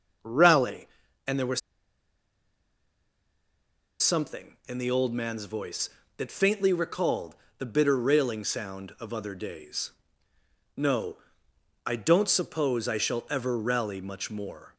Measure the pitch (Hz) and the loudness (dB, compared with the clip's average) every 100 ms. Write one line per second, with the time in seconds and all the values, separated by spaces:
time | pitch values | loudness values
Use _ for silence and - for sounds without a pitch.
0 | _ _ 113 123 170 151 117 92 - _ | _ _ -4 8 8 8 4 -4 -16 _
1 | _ _ - 135 127 127 _ _ _ _ | _ _ -4 -2 0 -4 _ _ _ _
2 | _ _ _ _ _ _ _ _ _ _ | _ _ _ _ _ _ _ _ _ _
3 | _ _ _ _ _ _ _ _ _ _ | _ _ _ _ _ _ _ _ _ _
4 | - 165 151 95 92 - - 123 123 127 | 0 0 -2 -10 -14 -20 -10 -4 0 0
5 | 127 117 117 110 101 107 95 - - - | 0 -2 -4 -6 -6 -6 -6 -8 -10 -10
6 | _ - 131 - 196 208 196 175 165 - | _ -8 -8 0 0 4 2 2 -2 0
7 | 170 110 85 - _ _ 127 123 143 135 | 0 0 -4 -16 _ _ -2 2 4 4
8 | 120 151 131 110 101 123 101 95 95 - | 4 4 2 -2 -4 -6 -6 -10 -12 -12
9 | 113 113 101 95 104 82 73 - - _ | -8 -6 -6 -6 -8 -8 -10 -10 -10 _
10 | _ _ _ _ _ _ _ - 143 123 | _ _ _ _ _ _ _ -2 0 0
11 | 92 - _ _ _ _ _ _ - 120 | -2 -8 _ _ _ _ _ _ -6 -4
12 | 104 180 208 - 160 160 143 120 113 110 | 4 4 4 0 -2 -2 0 0 -2 -2
13 | - 120 - 143 123 120 110 123 107 98 | -2 -4 -2 -4 -2 -2 0 0 -2 -4
14 | 95 98 - 107 98 80 - | -8 -8 -8 -6 -8 -10 -18